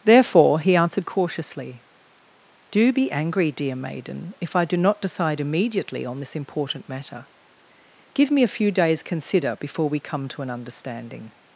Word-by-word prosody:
Therefore 215 - +8
he 185 +3 +4
answered 170 +2 +2
cautiously, 165 -9 -4 0.9
'Do 230 +5 +5
be 265 +1 +1
angry, 160 +3 0
dear 135 -1 -4
maiden, 130 +7 -9
if 175 0 -8
I 175 -1 +4
do 175 +2 -1
not 205 +4 +2
decide 165 -5 -2
immediately 185 +9 -2
on 125 +2 -7
this 140 +1 -10
important 145 -1 -5
matter. 135 +1 -11 0.9
Give 285 0 +3
me 280 -3 +5
a - - +5
few 210 0 0
days 165 -4 +2
consider 175 +2 -1
before 150 +1 -3
we 150 0 -2
come 145 -1 -6
to 140 - -9
an 135 - -6
understanding. 120 -2 -10
160 Hz, 160 wpm, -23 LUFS, 140-190 Hz, 0.9 s, Therefore